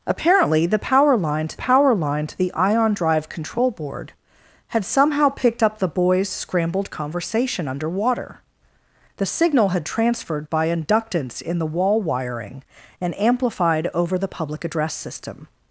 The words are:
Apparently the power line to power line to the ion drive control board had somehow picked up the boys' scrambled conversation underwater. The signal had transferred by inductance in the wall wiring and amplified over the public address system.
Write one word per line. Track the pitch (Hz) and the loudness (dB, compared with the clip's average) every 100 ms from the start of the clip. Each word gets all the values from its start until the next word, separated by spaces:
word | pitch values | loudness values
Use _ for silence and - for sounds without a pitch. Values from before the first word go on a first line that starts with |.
| - | -4
Apparently | 185 330 392 202 156 | 0 2 4 4 2
the | 170 208 | 2 0
power | - 269 294 | 2 4 4
line | 240 160 151 156 | 4 2 -2 -4
to | - | -6
power | - 254 285 | 2 4 4
line | 208 147 147 151 | 4 2 0 -2
to | - | -2
the | 185 | -2
ion | - 190 226 220 | 2 2 4 2
drive | 202 160 160 156 | 2 2 0 -2
control | - 156 - 254 | -8 -6 0 0
board | 208 147 120 127 _ _ _ _ _ _ | 0 -8 -8 -10 _ _ _ _ _ _
had | 226 190 | -4 0
somehow | 269 294 294 285 | 2 2 4 2
picked | 277 240 226 | 4 0 2
up | 214 - | 0 2
the | 180 | -2
boys' | 185 180 185 202 | 2 2 2 0
scrambled | - - 180 165 190 196 | -6 -2 -2 0 -2 -4
conversation | - 151 170 - 220 254 - 147 | -8 -6 -6 -4 -2 -2 -2 -4
underwater. | 139 156 185 226 220 - - _ _ _ _ _ _ _ - | -4 -4 0 0 -2 -6 -14 _ _ _ _ _ _ _ -4
The | 190 | -4
signal | - 330 277 196 | 2 2 4 4
had | 175 | 2
transferred | 151 - 233 233 - 151 151 | -2 0 0 0 -4 -6 -2
by | 160 160 | 0 0
inductance | 170 151 220 226 170 131 - | -2 2 0 2 -4 -4 -8
in | - 175 | -4 -2
the | 160 | -2
wall | 160 190 220 | 0 2 2
wiring | 180 127 127 120 107 135 _ - - _ | 0 -2 -2 -6 -8 -14 _ -20 -20 _
and | 175 - | -6 0
amplified | 214 247 247 - 170 160 160 | 0 2 -2 0 2 2 0
over | 165 170 180 | -2 0 -2
the | 185 | -4
public | - 147 151 | -4 -6 -4
address | 165 160 156 | -4 -2 -4
system. | - - - - - 156 _ _ | -6 -10 -12 -12 -14 -18 _ _